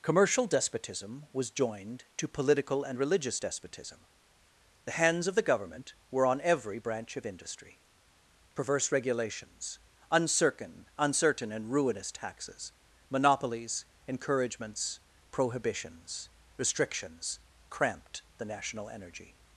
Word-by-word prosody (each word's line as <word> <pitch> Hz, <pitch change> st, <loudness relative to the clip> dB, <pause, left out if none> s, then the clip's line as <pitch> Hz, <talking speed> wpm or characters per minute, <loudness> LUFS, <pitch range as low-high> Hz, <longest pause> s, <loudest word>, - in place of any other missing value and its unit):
Commercial 200 Hz, +9 st, +6 dB
despotism 105 Hz, -, -1 dB
was 130 Hz, -3 st, -2 dB
joined 110 Hz, +2 st, -3 dB
to 155 Hz, -, -1 dB
political 140 Hz, -1 st, +2 dB
and 135 Hz, -2 st, -6 dB
religious 140 Hz, -, +2 dB
despotism. -, -, -8 dB, 0.8 s
The -, -, -5 dB
hands 165 Hz, +2 st, +5 dB
of 195 Hz, -, 0 dB
the 225 Hz, -, +6 dB
government 115 Hz, -, -1 dB, 0.2 s
were 130 Hz, 0 st, +4 dB
on 130 Hz, +2 st, +4 dB
every 145 Hz, -10 st, +2 dB
branch 115 Hz, -1 st, -6 dB
of -, -, -7 dB
industry. -, -, -11 dB, 0.7 s
Perverse 140 Hz, -1 st, +2 dB
regulations, 120 Hz, -5 st, -2 dB, 0.3 s
uncertain 165 Hz, -1 st, +3 dB
uncertain 145 Hz, -6 st, +3 dB
and 110 Hz, +1 st, -7 dB
ruinous 140 Hz, 0 st, +1 dB
taxes, -, -, -9 dB, 0.4 s
monopolies, 135 Hz, -4 st, +3 dB, 0.2 s
encouragements, 125 Hz, -5 st, -2 dB, 0.3 s
prohibitions, 110 Hz, -10 st, -3 dB, 0.3 s
restrictions, 80 Hz, +1 st, -1 dB, 0.3 s
cramped -, -, -2 dB, 0.2 s
the -, -, -6 dB
national 105 Hz, 0 st, -7 dB
energy. 95 Hz, -7 st, -14 dB
130 Hz, 105 wpm, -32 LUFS, 110-145 Hz, 0.8 s, Commercial